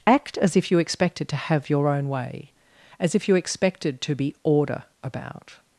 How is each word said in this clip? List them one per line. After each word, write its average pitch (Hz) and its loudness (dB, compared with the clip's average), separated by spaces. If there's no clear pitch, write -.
Act 254 2
as - 2
if 180 2
you 175 4
expected 165 -2
to 151 -4
have 143 -2
your 143 2
own 139 0
way, 131 -8
as 175 0
if 208 0
you 190 6
expected 170 -2
to 147 -4
be 139 -4
order 147 0
about. - -12